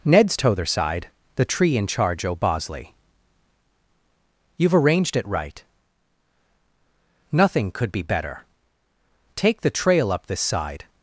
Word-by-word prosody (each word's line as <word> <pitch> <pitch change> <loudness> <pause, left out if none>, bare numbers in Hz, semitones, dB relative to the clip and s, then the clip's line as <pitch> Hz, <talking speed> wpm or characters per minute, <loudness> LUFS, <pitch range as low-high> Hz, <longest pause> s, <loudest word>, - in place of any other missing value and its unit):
Ned's 190 +5 +6
tother 105 -10 +1
side 75 - -2 0.3
the 130 - +2
tree 170 -5 +2
in 100 -3 -1
charge 90 -2 -1
o' 90 -1 -2
Bosley." - - -4 1.6
"You've 180 +2 +3
arranged 165 +1 +4
it 125 - -1
right. 85 -8 -6 1.7
Nothing 155 - +3
could 120 +5 -4
be 100 -4 -4
better. - - -5 0.9
Take 220 +2 +1
the - - +1
trail 165 - +2
up 90 - -4
this - - -4
side. - - -3
130 Hz, 125 wpm, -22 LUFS, -, 1.7 s, Ned's